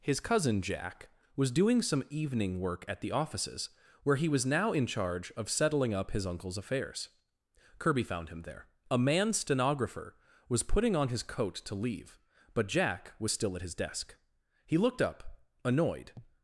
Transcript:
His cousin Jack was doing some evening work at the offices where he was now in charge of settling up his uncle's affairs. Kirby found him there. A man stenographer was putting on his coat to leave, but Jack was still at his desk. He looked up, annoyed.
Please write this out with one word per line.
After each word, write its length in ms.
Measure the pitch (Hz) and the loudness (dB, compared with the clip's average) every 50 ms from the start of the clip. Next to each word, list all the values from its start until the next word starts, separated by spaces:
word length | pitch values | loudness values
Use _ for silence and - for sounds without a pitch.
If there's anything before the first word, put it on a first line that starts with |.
His 180 | - - 139 - | 2 0 0 0
cousin 440 | - - 233 220 160 127 107 98 87 | 0 0 2 2 4 4 2 2 0
Jack 460 | 95 87 73 80 92 - - - - _ _ _ _ _ | -2 -4 -4 -6 -10 -10 -12 -20 -20 _ _ _ _ _
was 160 | - 139 131 | 0 0 2
doing 320 | 120 151 196 226 247 240 - | 4 4 4 6 4 4 2
some 240 | - 160 139 - - | 2 0 0 -2 -2
evening 500 | 143 156 156 143 127 113 104 92 92 90 | -6 -4 -4 -2 0 0 0 0 0 0
work 240 | 95 90 87 - - | -2 -2 -2 -4 -6
at 140 | - - - | -10 -8 -6
the 100 | - 90 | -4 -2
offices 580 | 101 131 156 - - - - - 62 - - - - _ _ - - _ | -2 -2 -2 -2 -4 -6 -6 -6 -6 -10 -10 -10 -12 _ _ -20 -20 _
where 140 | - 139 143 | 0 2 2
he 120 | 131 165 | 2 2
was 200 | 165 143 135 120 | 2 2 2 2
now 260 | 127 143 165 202 226 185 | 2 2 2 2 2 2
in 140 | 156 123 | 2 0
charge 440 | - - 113 95 90 87 90 90 - - | 0 0 -2 -2 0 -2 -4 -6 -8 -8
of 140 | - 107 | -8 -6
settling 460 | - - - 151 151 147 143 131 117 104 | -2 0 2 2 2 4 2 2 2 0
up 160 | 95 98 - | -2 -2 -2
his 160 | - 110 98 | -2 -2 -2
uncle's 320 | 92 87 85 - 92 92 | -2 -4 -4 -6 -6 -6
affairs. 520 | 107 - - 135 135 104 - - - - - _ _ _ _ _ _ _ _ _ _ _ - - | -8 -4 -4 -4 -4 -4 -6 -8 -10 -12 -12 _ _ _ _ _ _ _ _ _ _ _ -20 -18
Kirby 240 | - - 170 147 127 | -2 0 2 2 2
found 280 | 113 - 92 85 82 80 | 0 -2 -4 -6 -6 -8
him 120 | 87 82 | -10 -12
there. 260 | 82 85 65 - - _ _ _ _ - | -12 -12 -14 -14 -18 _ _ _ _ 0
A 80 | 131 | 2
man 340 | 123 123 139 151 180 202 226 | 4 4 4 4 4 2 2
stenographer 840 | 202 - - - 139 131 127 135 147 139 117 - - 82 - - - _ _ _ _ _ _ _ | 0 0 0 0 2 2 4 2 2 0 -2 -4 -4 -10 -14 -14 -16 _ _ _ _ _ _ _
was 140 | 123 120 - | 0 0 4
putting 320 | - - 202 233 240 196 | 4 4 4 6 4 4
on 140 | 151 143 120 | 2 2 0
his 140 | 123 110 - | -2 -4 -6
coat 300 | - - - 117 92 - | -6 -2 -2 -2 -2 -2
to 220 | - - - 107 | -8 -8 -8 -6
leave, 420 | 98 107 123 107 80 - - - _ _ _ _ _ - - - | -4 -2 -4 -4 -6 -10 -16 -20 _ _ _ _ _ -20 -4 -2
but 120 | 120 110 | -2 -2
Jack 460 | 95 110 170 185 123 90 - - - - - | 2 2 2 2 2 0 -4 -10 -18 -10 -6
was 120 | 110 107 | -4 -4
still 260 | - - - 101 90 | -2 0 -2 -2 -2
at 60 | 90 | -4
his 120 | 92 87 80 | -6 -8 -4
desk. 420 | - 95 78 - - - - - _ _ _ _ _ _ _ _ _ _ | -4 -6 -4 -4 -10 -10 -12 -16 _ _ _ _ _ _ _ _ _ _
He 120 | - 156 | 0 2
looked 240 | 165 208 254 - - | 2 2 2 2 0
up, 400 | 120 87 - - - - - - _ _ _ _ _ | 0 0 -2 -8 -12 -12 -12 -14 _ _ _ _ _
annoyed. 460 | 127 120 147 170 120 82 64 60 - - - - - _ _ | 2 2 4 2 0 0 -4 -10 -14 -18 -18 -20 -20 _ _